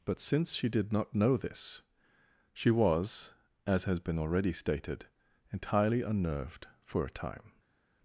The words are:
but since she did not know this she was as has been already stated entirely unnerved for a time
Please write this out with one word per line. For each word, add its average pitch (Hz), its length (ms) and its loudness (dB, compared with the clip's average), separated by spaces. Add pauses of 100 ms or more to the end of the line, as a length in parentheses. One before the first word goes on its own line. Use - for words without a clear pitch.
but 95 140 -2
since 156 340 0
she - 160 -2
did 110 220 0
not 107 240 -2
know 110 220 4
this - 440 -8 (720)
she - 180 2
was 98 600 2 (360)
as 95 180 2
has 92 140 0
been 82 200 -2
already 85 340 0
stated 76 520 -4 (460)
entirely 107 500 0
unnerved 82 680 -4 (140)
for - 240 -2
a - 60 -10
time - 420 -10 (520)